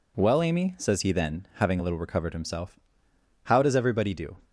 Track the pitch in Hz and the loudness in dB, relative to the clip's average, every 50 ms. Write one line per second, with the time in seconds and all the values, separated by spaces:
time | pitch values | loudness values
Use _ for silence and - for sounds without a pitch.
0 | _ _ _ 104 95 107 131 156 170 165 170 175 185 190 180 - - - 101 92 | _ _ _ 2 2 4 4 4 2 0 0 0 -2 -4 -6 -4 0 0 0 0
1 | - 98 87 87 80 76 78 87 95 - _ - 107 90 92 90 87 90 85 80 | 0 0 0 0 -2 -2 -4 -8 -10 -14 _ -2 0 0 0 0 0 -2 -2 -4
2 | 82 - - 90 80 82 82 82 80 - 85 82 87 - - _ _ _ _ _ | -6 -4 -4 -4 -4 -4 -6 -6 -8 -8 -8 -8 -10 -10 -14 _ _ _ _ _
3 | _ _ _ _ _ _ _ _ _ - 113 131 139 147 123 131 117 127 113 110 | _ _ _ _ _ _ _ _ _ 4 4 4 6 4 2 2 2 2 0 0
4 | 104 101 92 82 80 - 92 - _ _ | 0 -2 -2 -4 -8 -12 -12 -18 _ _